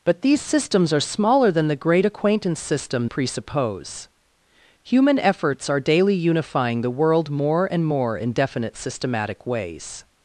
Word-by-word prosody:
But 175 0 +1
these 285 +2 +3
systems 205 - +1
are 150 - +3
smaller 220 - +3
than 165 -3 +1
the 150 - 0
great 170 +7 +2
acquaintance 205 -4 0
system 130 -5 -3
presuppose. 125 +2 -5 0.7
Human 270 +3 +4
efforts 160 - 0
are 140 0 +1
daily 180 +8 +3
unifying 155 -9 -1
the 125 +1 -2
world 160 +3 +1
more 150 +6 0
and 170 -2 -1
more 125 -7 -1
in 120 +3 -4
definite 125 -3 -3
systematic 115 -6 -6
ways. 110 -10 -7
155 Hz, 145 wpm, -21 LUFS, 130-190 Hz, 0.7 s, Human